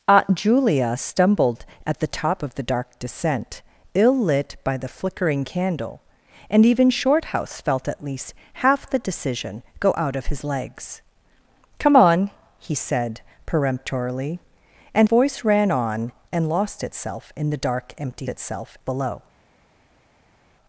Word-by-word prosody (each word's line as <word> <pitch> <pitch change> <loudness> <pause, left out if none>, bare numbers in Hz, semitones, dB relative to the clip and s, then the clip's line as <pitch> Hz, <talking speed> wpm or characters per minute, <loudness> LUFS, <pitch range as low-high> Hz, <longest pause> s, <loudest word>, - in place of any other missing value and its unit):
Aunt 200 -1 +7
Julia 175 - +3
stumbled 180 - +2 0.2
at 155 - -2
the 155 - 0
top 155 +3 -2
of 145 -4 -7
the 135 - -5
dark 125 0 -2
descent, 125 -1 -4 0.3
ill 240 +7 +6
lit 145 - 0
by 135 0 -1
the 130 0 -8
flickering 170 -6 -2
candle, 180 +4 -4 0.5
and 215 +2 +7
even 255 +2 +6
Shorthouse 270 +5 +1
felt 130 -1 -1
at - - -6
least 135 -3 -7 0.2
half 270 +2 +3
the 265 - +1
decision 125 - -5 0.2
go 195 -1 +4
out 145 -5 -1
of 135 -2 -5
his 145 -1 -6
legs. 140 -3 -6 0.8
"Come 290 -2 +6
on!" 190 -3 +7 0.3
he 155 - -6
said 120 -4 -2 0.2
peremptorily, 135 +1 -2 0.5
and 220 0 +6
voice 245 +4 +3
ran 210 -2 +4
on 115 -1 -1 0.2
and 165 -2 0
lost 200 +6 -2
itself - - -7
in 150 -1 -2
the 150 - -2
dark, 125 -2 -3
empty 135 -4 -8
itself - - -7
below. 130 -1 -5
155 Hz, 140 wpm, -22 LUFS, 130-205 Hz, 0.8 s, Aunt